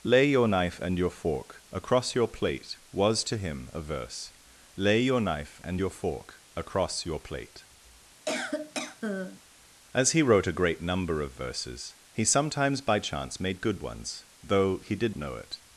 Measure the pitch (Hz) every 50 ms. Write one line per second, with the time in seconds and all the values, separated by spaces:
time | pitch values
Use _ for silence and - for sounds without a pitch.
0 | - 113 120 131 139 147 139 127 120 110 101 92 90 104 - - - 90 92 87
1 | 90 87 - - - 85 73 64 - - - - - - - 95 - - 123 127
2 | 123 - - 123 117 110 - - 104 87 71 64 - - - - - - - 87
3 | 101 107 113 110 - - 117 110 98 85 73 65 64 - - 82 78 76 78 67
4 | 58 - - - - - - - - - - - - - - - 95 101 107 113
5 | 127 131 131 123 107 92 78 76 76 - - - - - 92 90 95 90 - -
6 | - 90 71 - - - - - - - - 85 82 - - 98 90 82 - -
7 | - 87 78 73 - - 76 65 60 - - - - - - - - - - -
8 | - - - - - - 247 - 254 - 294 302 302 - - 254 247 - - -
9 | 226 214 196 190 185 190 196 - - - - - - - - - - - - 127
10 | 135 - - 160 151 127 110 95 - 95 80 76 90 85 80 - 85 85 90 95
11 | 92 82 80 76 73 69 64 - 65 62 62 - - 64 60 62 - - - -
12 | - - - - 110 - - 139 147 156 - 143 139 139 139 135 - - 107 104
13 | - - - 69 67 64 - - 92 95 95 90 - 113 101 80 78 62 57 55
14 | 55 - - - - - - - - 80 101 98 95 95 92 - - - 107 95
15 | 117 113 101 78 73 69 62 55 50 - - - - - -